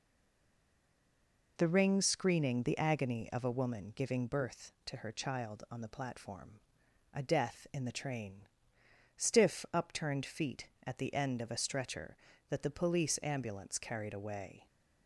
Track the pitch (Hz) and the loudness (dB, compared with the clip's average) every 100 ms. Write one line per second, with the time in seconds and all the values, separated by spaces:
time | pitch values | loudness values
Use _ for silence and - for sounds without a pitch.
0 | _ _ _ _ _ _ _ _ _ _ | _ _ _ _ _ _ _ _ _ _
1 | _ _ _ _ _ - 170 185 190 196 | _ _ _ _ _ 2 6 8 6 6
2 | 185 - 190 170 139 123 123 - 156 151 | 4 4 4 4 4 2 2 2 4 4
3 | 127 117 104 123 127 120 127 113 98 - | 2 0 -2 -2 0 0 0 -2 -8 -4
4 | 135 127 120 143 127 - - _ - 123 | -2 0 0 -2 -2 -6 -20 _ -12 -8
5 | 107 - 143 131 110 104 - 117 113 - | -8 -4 -4 -4 -6 -10 -10 -8 -8 -6
6 | 127 - - 95 - 104 _ _ _ _ | -8 -8 -10 -12 -12 -20 _ _ _ _
7 | _ - 135 160 120 - - 143 123 - | _ -8 0 2 2 -6 -10 -4 -4 -4
8 | 139 120 101 95 - _ _ _ - - | -6 -6 -8 -12 -20 _ _ _ -20 -20
9 | _ - - 233 202 - - 175 - - | _ -4 4 8 8 4 0 0 0 -4
10 | 156 139 131 - 151 - - _ - - | -2 -2 -4 -4 -4 -4 -14 _ -10 -4
11 | 131 - 139 123 113 120 - 139 127 - | -2 0 0 -2 -2 -2 -2 -2 -4 -8
12 | 78 - - - _ 139 151 - 175 175 | -10 -16 -20 -20 _ -2 -2 0 2 2
13 | 151 - 147 143 117 98 92 - - 113 | 2 0 0 -2 -4 -8 -8 -8 -4 -6
14 | 104 101 104 101 95 - - _ _ _ | -4 -6 -6 -8 -10 -16 -20 _ _ _